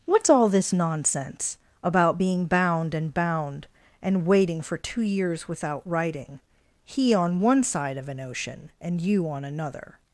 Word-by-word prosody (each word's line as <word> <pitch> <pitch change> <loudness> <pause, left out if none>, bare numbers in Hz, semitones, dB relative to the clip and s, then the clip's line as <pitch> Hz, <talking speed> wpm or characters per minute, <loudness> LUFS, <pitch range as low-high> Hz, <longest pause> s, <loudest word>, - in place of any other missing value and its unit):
What's 430 +2 +4
all 250 -8 +8
this 195 -1 +2
nonsense 160 -6 -1 0.3
about 175 -1 +3
being 185 -2 0
bound 170 -2 +1
and 160 -1 -4
bound, 155 -3 -2 0.3
and 190 -3 0
waiting 190 -4 +3
for 170 +3 -6
two 235 +8 -5
years 190 -6 -2
without 160 -4 -6
writing, 160 -6 -4 0.5
he 260 -4 +2
on 175 -3 +2
one 255 +6 +5
side 140 - -2
of 135 0 -10
an 135 -2 -9
ocean, 130 +4 -9
and 175 +1 -4
you 185 -1 +1
on 140 -2 -7
another? 145 0 -9
170 Hz, 160 wpm, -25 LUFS, 150-190 Hz, 0.5 s, all